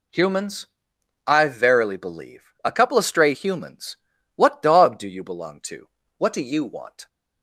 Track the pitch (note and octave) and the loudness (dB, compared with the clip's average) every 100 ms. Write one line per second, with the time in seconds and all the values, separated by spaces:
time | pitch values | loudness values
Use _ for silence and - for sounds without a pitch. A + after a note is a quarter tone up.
0 | _ - F#3 F#3+ G3+ G3+ - _ _ _ | _ -2 0 -2 -6 -12 -16 _ _ _
1 | _ _ - D3+ D3+ A#2 B2 B2 A2 F#2+ | _ _ 0 2 2 2 2 4 2 -6
2 | F#2 E2 B1+ - _ _ - - A#3+ B3+ | -10 -12 -16 -20 _ _ -6 0 2 2
3 | - E3+ D3+ C3 G3 F3 F#2 _ - - | 0 2 2 2 -6 -6 -10 _ -18 -18
4 | _ _ _ - C#4+ C#4+ D3+ E3+ D#3+ A2 | _ _ _ 0 0 2 4 6 6 2
5 | G2+ F#2 F#2 F2 D#2+ D2 - C2 B1 _ | -12 -12 -12 -12 -12 -14 -16 -16 -20 _
6 | _ _ G#3 A3 B2+ D3+ A#2+ - B1 - | _ _ -4 -4 -4 -4 -4 -10 -16 -20
7 | - _ _ _ | -20 _ _ _